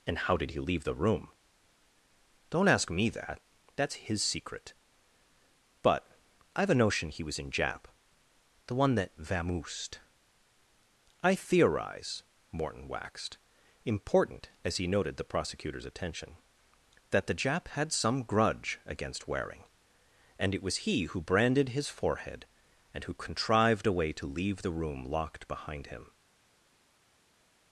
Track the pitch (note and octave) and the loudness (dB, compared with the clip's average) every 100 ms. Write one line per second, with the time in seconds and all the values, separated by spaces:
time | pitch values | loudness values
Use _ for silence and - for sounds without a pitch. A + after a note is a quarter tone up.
0 | - E2+ - F2 D2 C#2+ C#2 F2 C#2 B1+ | -4 -2 2 2 2 -2 -2 -2 -2 0
1 | G2+ F2+ - _ _ _ _ _ _ _ | 2 2 -4 _ _ _ _ _ _ _
2 | _ _ _ _ _ D#3+ G3 A#2+ - E2+ | _ _ _ _ _ 2 6 4 4 2
3 | A2+ - - - _ _ _ - C#3+ - | 0 0 -10 -12 _ _ _ -4 -4 -4
4 | - G#2+ - - - - - - _ _ | -4 -2 0 -2 -8 -14 -14 -20 _ _
5 | _ _ _ _ _ _ _ _ A#2+ D2+ | _ _ _ _ _ _ _ _ 2 2
6 | - - _ _ _ - G3 C#3 G#2+ - | -2 -20 _ _ _ -2 2 4 4 2
7 | D#2+ - D#2 C#2+ C#2+ D2 D2 - - _ | -4 -6 -6 -6 -4 0 0 -2 -14 _
8 | _ _ _ _ _ _ - B2 C#3 A#2 | _ _ _ _ _ _ -6 2 4 2
9 | F2+ - E2 F#2 F2 E2+ - - - - | 0 -8 -4 -2 0 -2 -4 -10 -10 -12
10 | - _ _ _ _ _ _ _ _ _ | -18 _ _ _ _ _ _ _ _ _
11 | _ _ F3+ F#3+ - F3+ B2 C#2 G1+ G1+ | _ _ 2 2 4 6 6 4 -2 -8
12 | - - - _ _ D#2+ D#2 A#1 C2+ B1+ | -10 -10 -12 _ _ -4 -4 -6 -8 -8
13 | - - - - _ _ _ _ - G#2+ | -8 -10 -12 -12 _ _ _ _ -4 -4
14 | - F#3+ F3 B1 - _ F2+ - F2 G2+ | 4 4 4 -4 -16 _ -4 -2 2 2
15 | D#2 C2+ - F2 E2 - D#2 C2 B1+ - | 0 -4 -2 -2 -2 -6 -8 -8 -10 -8
16 | F2 - - - _ _ _ _ _ - | -6 -6 -12 -16 _ _ _ _ _ -20
17 | _ A#2 - F2+ C3+ E3+ - - D#3 - | _ 0 2 -2 0 -2 -4 -4 -2 0
18 | A2+ C3+ A2+ G#2 G#2+ B1 - - - - | 2 0 2 4 4 2 -6 -8 -8 -8
19 | C#2+ - - C2+ G1+ G1+ - _ _ _ | -6 -8 -4 -4 -4 -10 -20 _ _ _
20 | _ _ _ - G2 F#2+ F#2 - A3 D#3+ | _ _ _ -2 0 0 -2 -2 0 0
21 | D#2+ F#2+ D#2 F#2 B2 C3 C3 B2 C#3+ - | 0 -4 2 4 6 4 2 -2 -6 -2
22 | F2+ C#2+ - - - _ _ _ _ - | -2 0 -6 -12 -16 _ _ _ _ -10
23 | - E2+ - E2+ - A2 A2+ G#2+ A2 F2+ | -8 -8 -8 -6 4 6 6 4 2 2
24 | D#2+ D#2 D2 D2 G2 F#2+ F#2+ E2 D#2+ C2+ | 0 -2 -6 -2 -2 0 -2 -2 -4 -4
25 | B1+ D#2 D#2 - - D2 - D2 C2+ A#1+ | -2 -2 -2 -8 -10 -10 -8 -8 -8 -12
26 | - _ _ _ _ _ _ _ _ _ | -14 _ _ _ _ _ _ _ _ _
27 | _ _ _ _ _ _ _ | _ _ _ _ _ _ _